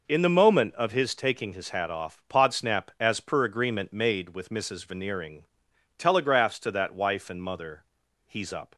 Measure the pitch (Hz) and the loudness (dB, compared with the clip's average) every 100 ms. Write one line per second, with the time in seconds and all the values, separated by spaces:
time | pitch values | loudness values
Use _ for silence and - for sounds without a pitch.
0 | - 151 175 175 214 180 107 - 117 123 | 0 2 4 6 8 6 2 -2 -2 0
1 | 131 - 135 131 107 92 - 95 85 82 | -2 -2 -2 -2 -6 -10 -8 -6 -4 -6
2 | 78 - _ 131 135 - 120 101 - _ | -10 -12 _ 4 4 2 -2 -2 -4 _
3 | 113 107 - 147 117 110 123 107 92 104 | 0 0 -2 0 0 -2 -2 -4 -6 -2
4 | 117 98 90 90 - 110 - 110 - 92 | 0 0 -6 -12 -8 -8 -8 -12 -10 -10
5 | 98 95 80 76 _ _ _ _ _ _ | -6 -8 -10 -16 _ _ _ _ _ _
6 | 170 185 139 131 113 - 117 98 95 92 | 2 2 4 4 4 0 -6 -2 -4 0
7 | 98 101 - 90 92 90 80 78 _ _ | -2 -2 -6 -10 -8 -8 -12 -14 _ _
8 | _ _ _ 110 92 85 78 | _ _ _ -10 -8 -10 -12